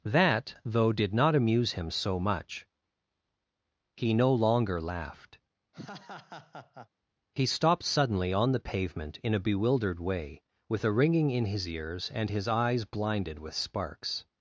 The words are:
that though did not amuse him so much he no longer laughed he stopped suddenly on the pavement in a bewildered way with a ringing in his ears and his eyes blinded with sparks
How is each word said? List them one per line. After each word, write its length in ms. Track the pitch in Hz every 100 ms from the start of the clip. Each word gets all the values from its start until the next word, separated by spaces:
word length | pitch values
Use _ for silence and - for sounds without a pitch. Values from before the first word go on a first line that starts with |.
that 520 | 107 135 185 113 - -
though 260 | 113 113 113
did 220 | 110 101
not 220 | 110 151
amuse 380 | 151 113 117 117
him 180 | - 80
so 280 | - 104 92
much 460 | 95 87 - - - _ _ _ _ _ _ _ _ _ _ _ _
he 200 | - 117
no 180 | 113 131
longer 480 | 127 110 120 104 87
laughed 560 | 80 87 80 - - - _ _ _ - - 202 - 175 - 160 - 147 - 135 117 _ _ _ _
he 120 | - 131
stopped 380 | - 160 175
suddenly 500 | - - 135 95 90
on 180 | 95 123
the 160 | 127 -
pavement 500 | 101 92 - 78 -
in 120 | 113
a 60 | 107
bewildered 580 | 104 98 113 135 104 87
way 440 | 87 92 73 76 _ _ _
with 160 | 110
a 80 | 110
ringing 380 | 104 156 165 147
in 160 | 123 107
his 200 | 101 90
ears 440 | 80 78 90 -
and 160 | 123 104
his 200 | 104 101
eyes 360 | 113 120 123
blinded 540 | 107 107 107 107 85 76
with 160 | 78
sparks 720 | - - 104 87 - - - - _